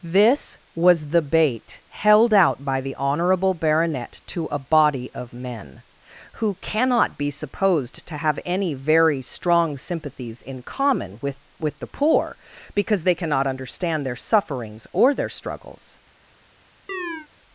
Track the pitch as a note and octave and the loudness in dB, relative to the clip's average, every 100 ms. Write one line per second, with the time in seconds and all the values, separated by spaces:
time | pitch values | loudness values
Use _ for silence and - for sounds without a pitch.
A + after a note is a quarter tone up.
0 | E3 F3+ G#3+ C#4+ - - _ - F3 E3+ | 0 4 4 4 0 -4 _ 2 4 4
1 | D3 E3 C#3+ D#3+ D#3 A#2 - - _ - | 2 0 2 2 2 0 -10 -16 _ -2
2 | G#3 G#3+ A#3 G#3 D#3 - C#3 C3+ C3+ - | 4 6 6 6 4 2 -4 -2 -4 -2
3 | C#3 D3+ F3+ F#3 F#3+ F3 D#3+ D#3 E3 C#3+ | -2 0 2 2 2 2 2 2 2 -2
4 | A#2+ - - F3+ D#3+ D3 C3 D#3 D3+ C#3 | -6 -12 -8 -6 -4 -4 2 4 4 2
5 | B2+ B2+ B2 A#2+ B2+ A2+ C#2+ C2 - _ | -6 -8 -8 -8 -8 -8 -10 -16 -20 _
6 | - - - - A3 F#3 - G#3+ C4 A#3+ | -20 -20 -20 -2 -2 -2 -6 -2 0 2
7 | C3 - C#3+ - C#3 - G3 E3+ B2 - | 0 -2 -4 -2 -6 0 2 2 0 -10
8 | - D3 D#3 C#3+ - F#3 F#3+ C3+ C3+ D#3+ | -10 -4 -2 -2 -4 -2 -2 -4 2 4
9 | E3 C#3 B2+ - F3+ E3+ E3 C#3 - E3+ | 4 0 -4 -4 2 2 2 -2 -2 -2
10 | C#3+ - A#2+ A2+ - C3 - - C#4 A3 | -6 -8 -8 -8 -8 -12 -10 -2 0 0
11 | F#2 G#2+ C#3 - _ _ D#3 - A#2+ - | -4 -6 -6 -6 _ _ -4 -4 -12 0
12 | D#4+ B3+ E2 - - - - - - G3+ | 4 4 2 -10 -20 -20 -4 -4 0 0
13 | E3+ E3+ D#3+ C#3 C3+ C3 C3 - E3+ D#3 | 0 0 -2 0 0 -4 -6 -4 -2 -2
14 | C3+ B2 - G#3+ - C3+ A2 G#2+ - - | -4 -4 2 0 0 -8 -8 -12 -8 2
15 | B3+ A3 A2+ - - D2+ - - - - | 2 2 -4 -4 -6 -8 -10 -12 -12 -12
16 | _ _ _ _ _ _ _ _ - F#4 | _ _ _ _ _ _ _ _ -12 -8
17 | E4 D#4+ D4 _ _ | -8 -10 -14 _ _